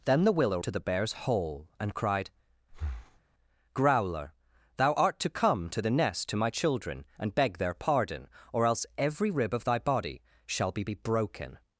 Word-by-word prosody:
Then 135 +5 +5
the 220 - +7
willow 105 - +2
to - - -3
the - - -2
bear's 95 +5 -1
hole 80 - -2
and 105 -1 -3
cried, 100 -3 -1 1.4
"Growler, 95 - +2 0.4
thou - - +4
art - - +3
to - - 0
come 85 - +2
to 110 - -2
the 110 - +1
nest 110 -7 +2
to - - -2
my 115 +2 +2
children, 115 - -1
and 105 -2 -4
beg 90 - +2
their 90 -2 -1
pardon, - - 0 0.2
or 115 0 +3
else 115 -1 +2
every 150 +9 +1
rib 125 - 0
of 120 -2 -2
thy 120 -1 +2
body 130 -1 -1 0.2
shall 95 - 0
be 105 - -4
be 105 0 -5
broken." 110 +1 -3
110 Hz, 180 wpm, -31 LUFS, 95-125 Hz, 1.4 s, the